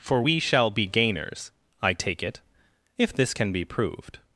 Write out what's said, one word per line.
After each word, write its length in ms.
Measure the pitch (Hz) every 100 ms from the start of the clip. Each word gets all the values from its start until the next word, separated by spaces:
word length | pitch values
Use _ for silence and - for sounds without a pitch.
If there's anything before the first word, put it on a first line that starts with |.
For 220 | - 131
we 180 | 131 165
shall 320 | - 139 113
be 160 | 107 98
gainers, 640 | 110 113 87 73 - - _ _ _
I 120 | 95
take 300 | 90 82 82
it, 160 | 87 - _ _ _ _ _ -
if 160 | 240
this 220 | - 127
can 180 | - 104
be 140 | 92
proved.' 540 | 82 - 98 - - - _